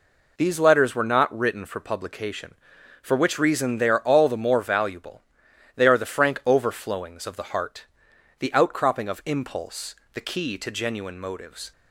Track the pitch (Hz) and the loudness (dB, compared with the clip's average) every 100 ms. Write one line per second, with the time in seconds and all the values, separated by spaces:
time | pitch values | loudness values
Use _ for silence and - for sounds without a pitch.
0 | _ _ _ _ 170 160 160 147 127 120 | _ _ _ _ -2 4 6 6 4 0
1 | 113 123 139 113 120 101 92 104 - 104 | 0 2 2 0 -2 -2 -10 -12 -8 -8
2 | 92 - 107 - - _ _ _ - - | -8 -8 -8 -8 -14 _ _ _ -20 -20
3 | - 131 175 - 151 143 131 117 117 113 | -2 0 0 0 0 0 -2 0 2 2
4 | 123 147 151 117 113 123 104 101 107 87 | 4 6 4 2 2 0 2 0 0 -6
5 | - - _ _ _ _ _ - 127 123 | -16 -20 _ _ _ _ _ 4 6 6
6 | 107 - 143 135 - 131 117 - - 95 | 0 0 0 2 2 2 2 -6 -8 -6
7 | 85 85 - 92 - 98 90 - _ _ | -8 -12 -12 -10 -6 -6 -6 -12 _ _
8 | _ _ _ _ 131 139 143 - 139 127 | _ _ _ _ 0 2 2 2 0 0
9 | 104 95 - 143 127 - 85 - - - | -6 -8 -4 -4 -4 -8 -10 -12 -14 -16
10 | _ - - 180 160 95 - 104 117 110 | _ -12 -8 -6 -6 -6 -8 -6 -6 -6
11 | 95 90 95 92 87 - - _ _ | -10 -10 -10 -10 -12 -16 -18 _ _